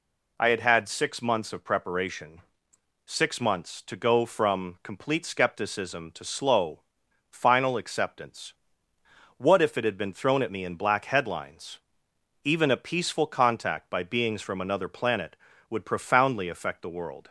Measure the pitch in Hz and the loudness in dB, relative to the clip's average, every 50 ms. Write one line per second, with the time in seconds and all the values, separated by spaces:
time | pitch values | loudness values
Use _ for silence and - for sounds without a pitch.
0 | _ _ _ _ _ _ _ _ 113 120 120 110 107 120 117 113 104 - - - | _ _ _ _ _ _ _ _ 2 2 2 2 4 4 4 4 2 -2 -4 -4
1 | 151 139 - - 120 120 117 110 101 - - 90 _ - 104 95 - 92 87 90 | -4 -4 -4 -6 -2 0 0 0 -2 -8 -12 -12 _ -2 -2 -2 -2 -2 -2 -2
2 | 95 92 - - 85 76 82 85 _ _ _ _ _ _ _ _ _ _ _ _ | -2 -4 -6 -10 -14 -16 -20 -20 _ _ _ _ _ _ _ _ _ _ _ _
3 | _ - - - 160 156 - - 120 110 98 90 - - - - _ - 120 92 | _ -10 -2 -2 -2 0 0 0 2 2 2 0 -2 -10 -16 -16 _ -14 -12 -2
4 | 120 120 117 120 117 110 - - 110 101 98 95 92 90 87 _ _ - 104 - | 2 4 4 4 4 0 -2 0 2 2 2 0 -4 -8 -12 _ _ -14 -12 -10
5 | - - 151 160 156 - - - 127 - _ - 107 95 - - 95 90 - 87 | -4 -4 -4 -4 -4 -6 0 2 0 0 _ -4 -8 -6 -6 -8 -8 -8 -10 -12
6 | 82 82 _ - 92 - - - 139 139 123 104 90 78 73 _ _ _ _ _ | -12 -14 _ -14 -12 -10 -8 -4 2 2 2 2 2 -2 -8 _ _ _ _ _
7 | _ _ _ _ _ _ - - - 123 123 127 135 131 127 110 90 - - - | _ _ _ _ _ _ -12 2 4 4 6 6 4 0 -2 -4 -6 -6 -4 -4
8 | 101 - _ - 78 69 _ - - - _ _ _ _ _ _ _ _ _ _ | -4 -4 _ -14 -16 -16 _ -16 -18 -18 _ _ _ _ _ _ _ _ _ _
9 | _ _ _ - - _ _ _ 120 151 190 185 160 147 - 131 110 110 98 95 | _ _ _ -20 -20 _ _ _ 6 6 8 8 6 2 2 0 0 0 0 0
10 | 104 98 90 - - 135 135 139 123 - 98 98 92 87 87 80 101 104 104 104 | -6 -6 -6 -2 2 2 2 2 2 -2 -4 -6 -6 -6 -6 -2 0 0 0 0
11 | - - 131 139 135 107 87 78 69 71 78 - - - - - _ _ _ _ | 0 0 0 0 2 0 -6 -6 -8 -10 -16 -18 -18 -18 -18 -20 _ _ _ _
12 | _ _ _ _ _ _ _ _ _ 143 160 165 160 139 123 - - - 165 175 | _ _ _ _ _ _ _ _ _ -2 2 2 4 4 4 0 0 -4 -4 -2
13 | 170 - - - 151 - - - 127 120 117 110 - 95 80 76 _ _ - 90 | -2 -2 0 -2 -2 -2 2 4 4 4 4 2 -4 -4 -4 -4 _ _ -6 -6
14 | 90 87 120 120 120 113 107 98 - - 101 95 92 95 101 95 92 87 - - | -4 -2 -2 -2 0 0 -2 -4 -6 -6 -6 -4 -2 -2 -2 -2 -4 -8 -6 -2
15 | 123 123 120 101 82 78 - _ _ _ _ _ _ _ 113 107 - - 117 101 | 0 0 0 0 -4 -8 -12 _ _ _ _ _ _ _ -8 -6 -4 -4 -4 -4
16 | - - 135 127 135 135 127 104 92 87 85 - - 95 87 _ - 90 82 87 | 0 4 4 6 6 4 2 -2 -4 -6 -8 -6 -6 -6 -6 _ -10 -10 -8 -8
17 | 87 78 67 69 _ - | -8 -8 -10 -12 _ -20